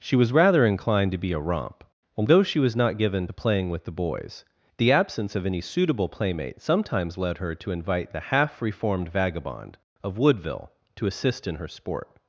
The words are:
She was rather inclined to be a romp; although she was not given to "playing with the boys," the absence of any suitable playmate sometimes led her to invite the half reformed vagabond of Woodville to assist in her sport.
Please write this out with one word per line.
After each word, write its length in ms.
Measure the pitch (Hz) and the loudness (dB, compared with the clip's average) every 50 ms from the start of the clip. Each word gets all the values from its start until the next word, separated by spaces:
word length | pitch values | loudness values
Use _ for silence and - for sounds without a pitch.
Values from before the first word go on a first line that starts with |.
| - | 0
She 120 | - 135 | 2 4
was 180 | 123 123 117 123 | 4 4 6 6
rather 320 | 151 175 196 180 156 123 | 6 6 6 6 6 6
inclined 460 | 107 101 90 - 117 107 101 98 95 | 4 4 2 0 2 2 4 2 2
to 80 | 90 87 | 0 -2
be 120 | 95 92 | -2 -2
a 80 | 85 78 | -2 -2
romp; 440 | 73 85 87 78 62 52 - _ - _ _ _ _ _ _ | 0 0 -2 -2 -2 -6 -10 _ -20 _ _ _ _ _ _
although 240 | - 107 110 160 190 | -4 4 6 6 6
she 160 | 202 - - | 4 2 0
was 180 | 151 135 123 110 | 2 2 2 2
not 220 | 120 120 113 - | 2 0 0 2
given 320 | 107 107 104 95 95 90 | 0 0 0 0 -2 -4
to 80 | 85 | -4
"playing 380 | - - - 117 104 98 92 90 | -8 -2 0 2 2 2 0 -2
with 160 | 85 82 _ | -4 -4 _
the 80 | 92 80 | -8 -4
boys," 500 | 92 90 82 71 50 50 - - - _ _ _ _ _ _ _ | -2 -2 -2 -2 -4 -8 -12 -16 -20 _ _ _ _ _ _ _
the 160 | - 117 117 | 2 2 4
absence 460 | 135 160 196 - - - 104 98 - | 4 4 2 0 -4 -6 -6 -4 -4
of 80 | 104 90 | -4 -2
any 160 | 95 92 87 | -2 -2 -4
suitable 480 | - - - 175 180 165 143 101 92 85 | -6 -4 -2 0 0 0 0 -2 -2 -4
playmate 500 | - - 110 95 87 80 71 60 - - | -2 -4 -2 -2 -2 -4 -6 -8 -10 -8
sometimes 580 | - - 160 208 208 - 139 98 87 85 87 | -2 0 0 0 0 -2 -2 -2 -2 -2 -4
led 200 | 95 92 87 85 | -4 -4 -4 -4
her 180 | - 95 85 82 | -4 -4 -6 -6
to 160 | - - 104 | -6 -6 -6
invite 400 | 90 87 82 95 90 90 85 - | -6 -4 -2 -2 -2 -2 -2 -4
the 80 | - 78 | -8 -10
half 420 | - - 135 139 147 147 - - | -4 0 0 0 0 0 -2 -6
reformed 480 | 120 110 101 - - 107 98 90 90 82 | -6 -6 -4 -2 -2 -2 0 -2 -4 -2
vagabond 680 | 85 95 95 92 80 80 69 - 62 55 52 50 - _ _ _ _ _ - | 0 0 0 0 -2 -6 -8 -8 -10 -10 -12 -16 -18 _ _ _ _ _ -8
of 140 | 101 95 | -8 -2
Woodville 520 | 107 131 151 135 98 78 80 64 - - - _ _ _ _ _ | 2 4 4 4 2 -2 -6 -6 -6 -10 -16 _ _ _ _ _
to 100 | - 110 | -4 -4
assist 400 | 98 - - - 131 117 - - | -4 -4 0 -2 -2 -2 -2 -8
in 80 | 95 80 | -8 -8
her 140 | 76 78 80 | -8 -10 -12
sport. 400 | - - _ 98 82 - - _ _ _ _ | -12 -12 _ -6 -6 -6 -8 _ _ _ _